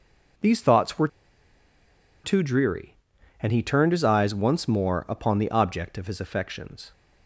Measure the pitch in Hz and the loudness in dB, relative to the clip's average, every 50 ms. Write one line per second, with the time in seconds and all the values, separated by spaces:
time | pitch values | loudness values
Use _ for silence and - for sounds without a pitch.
0 | _ _ _ _ _ _ _ _ - 214 233 - - - 117 107 95 - - - | _ _ _ _ _ _ _ _ 0 2 2 2 4 4 4 4 4 0 -2 -2
1 | 156 151 _ _ _ _ _ _ _ _ _ _ _ _ _ _ _ _ _ _ | -2 -2 _ _ _ _ _ _ _ _ _ _ _ _ _ _ _ _ _ _
2 | _ _ _ _ _ - - 190 175 139 123 135 139 107 85 - - - _ _ | _ _ _ _ _ -2 0 0 0 0 0 0 0 0 -2 -4 -10 -16 _ _
3 | _ _ _ _ - - _ _ - 110 117 120 110 - - 139 151 170 175 170 | _ _ _ _ -20 -20 _ _ -2 0 0 0 0 0 2 2 2 2 2 2
4 | 151 113 107 104 101 104 110 101 101 120 151 175 - - 113 101 95 92 90 87 | 2 2 4 4 2 0 0 0 0 0 0 0 0 -2 0 0 0 0 -2 -2
5 | - - - - - 117 104 101 110 - 110 113 107 90 - 87 82 - - - | -4 -6 -10 -4 -2 0 0 0 0 0 2 2 2 2 0 -8 -8 -8 -10 -12
6 | 92 - 98 - 95 - - 101 92 - - - 92 95 98 - - - _ _ | -10 -10 -8 -10 -10 -6 -6 -6 -6 -6 -10 -14 -14 -16 -16 -20 -20 -20 _ _
7 | _ _ _ _ _ | _ _ _ _ _